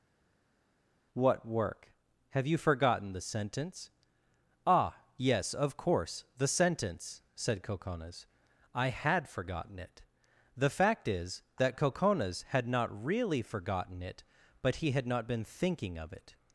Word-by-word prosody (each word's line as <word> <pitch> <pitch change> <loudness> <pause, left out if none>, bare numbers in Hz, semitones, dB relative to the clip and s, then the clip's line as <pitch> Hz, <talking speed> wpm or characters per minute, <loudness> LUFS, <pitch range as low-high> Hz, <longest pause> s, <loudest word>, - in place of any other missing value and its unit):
"What 125 -2 +3
work? 115 -3 -3 0.4
Have 135 0 0
you 165 +1 +4
forgotten 120 -10 +3
the 90 - -7
sentence?" 110 - -5 0.7
"Ah! - - +6 0.2
yes, 125 -8 +2
of 145 +1 -1
course! 175 -1 0
the 135 +1 +2
sentence!" 135 - +1
said - - -1
Coconnas; 85 -1 -8 0.5
"I - - +1
had - - +1
forgotten - - -8
it." - - -14 0.5
The 140 +3 +3
fact 200 - +3
is 90 -2 -3
that 130 0 +2
Coconnas 150 - +2
had 125 -3 +1
not 115 -3 -1
really 185 - +1
forgotten 90 -3 -5
it, 90 - -10 0.4
but 130 - +2
he 155 -5 0
had 135 -2 0
not 120 -2 -1
been 120 -3 -2
thinking 105 - -3
of 80 -1 -11
it. - - -17
125 Hz, 135 wpm, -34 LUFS, 100-145 Hz, 0.7 s, Ah